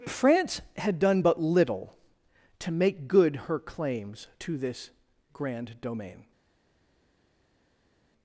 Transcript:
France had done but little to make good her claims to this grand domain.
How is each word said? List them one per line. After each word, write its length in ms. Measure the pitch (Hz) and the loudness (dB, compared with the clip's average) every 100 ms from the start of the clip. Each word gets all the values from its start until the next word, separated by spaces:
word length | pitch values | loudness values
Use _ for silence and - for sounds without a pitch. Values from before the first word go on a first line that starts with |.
| 247 | -12
France 540 | - 254 349 339 - - - | 2 6 6 2 -8 -12 -6
had 220 | 208 170 | -4 2
done 240 | 190 190 | 2 4
but 180 | 175 - | 4 2
little 560 | 156 175 165 95 - - _ _ _ _ _ _ | 2 4 4 0 -8 -20 _ _ _ _ _ _
to 120 | 185 | -6
make 360 | 165 190 190 131 | 0 0 0 2
good 280 | 190 165 139 - | 4 4 0 -6
her 120 | 156 | -6
claims 680 | - - 151 120 101 104 - _ | -6 -8 -4 -4 -8 -14 -20 _
to 180 | - 151 | -8 -4
this 340 | 127 123 - _ _ _ _ | -6 -8 -16 _ _ _ _
grand 460 | - 139 120 120 113 | -8 -6 -6 -10 -10
domain. 440 | 123 113 95 87 - _ _ _ _ _ _ _ _ _ _ _ _ _ _ _ _ _ _ _ | -8 -8 -10 -16 -20 _ _ _ _ _ _ _ _ _ _ _ _ _ _ _ _ _ _ _